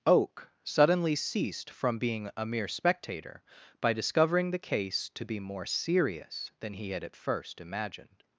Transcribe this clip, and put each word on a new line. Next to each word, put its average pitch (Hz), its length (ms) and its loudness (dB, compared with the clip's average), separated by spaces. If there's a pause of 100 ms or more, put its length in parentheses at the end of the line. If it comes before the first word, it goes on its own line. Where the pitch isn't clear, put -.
Oak - 420 4 (140)
suddenly 160 520 4
ceased - 540 -4
from 117 300 0
being 110 340 -2
a 110 120 -4
mere 113 220 -2
spectator - 760 -2 (400)
by 117 100 4
discovering 160 580 2
the 175 80 -2
case 101 560 -2
to 113 120 -6
be 107 140 -4
more 98 260 -6
serious - 960 -2
than 107 140 -6
he 98 160 -6
had 90 140 -4
at - 120 -10
first - 440 -4
imagined. 92 640 -8 (140)